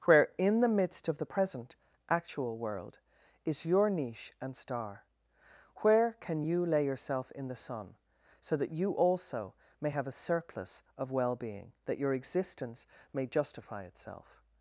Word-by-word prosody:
Where, 155 -4 +9
in 205 +5 +5
the 245 - +7
midst 195 -6 +2
of 160 -2 0
the - - -3
present, 165 -12 -1 0.3
actual 150 -8 0
world, 105 -5 -6 0.4
is 155 0 -1
your 195 +5 +6
niche 130 - -3
and 130 0 -7
star? 115 -7 -5 0.7
Where 225 +2 +6
can 165 -9 -4
you 170 +3 +1
lay 155 -4 +4
yourself 135 -1 -2
in 135 -2 -8
the 125 - -7
sun, 110 -5 -7 0.4
so 160 - 0
that 145 - -1
you 180 +5 0
also 180 - +1 0.2
may 150 0 0
have 145 -2 -2
a 135 - -4
surplus 170 - -2
of 130 0 -5
well 125 -2 +2
being, 115 -1 -10
that - - -2
your 140 -1 +1
existence 130 -3 -1 0.3
may 135 -2 -2
justify 125 -8 -3
itself? 90 - -15
140 Hz, 160 wpm, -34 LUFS, 125-175 Hz, 0.7 s, Where